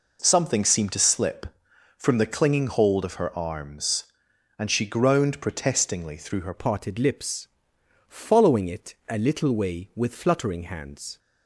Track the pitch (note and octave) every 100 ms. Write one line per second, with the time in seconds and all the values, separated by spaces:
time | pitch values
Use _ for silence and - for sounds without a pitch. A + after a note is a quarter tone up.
0 | _ _ - F3+ D#3+ G#2+ G2+ - G2+ G2+
1 | - - F#2+ - - _ _ _ _ _
2 | - A#2+ G#2+ - D3+ C#3+ C3 - G#2 G2
3 | F2+ - F2+ F2 E2 D#2+ C#2+ D2 - -
4 | - _ _ _ _ - G#2+ - G#2 A2+
5 | B2+ C#3 C#3+ C#3 - - C3+ A#2+ - F#2
6 | E2 D2+ - G2 F2+ F2 C3 G#2 - G2+
7 | C3+ A#2+ - - - _ _ _ _ _
8 | _ - - A3 G3+ A#2 F2+ F2 - -
9 | - A2 A#2+ D#3 D3+ A2 F#2+ E2+ G2 -
10 | A#2+ - F3 E3+ G#2+ E2+ E2+ E2 C#2+ C#2+
11 | - - _ _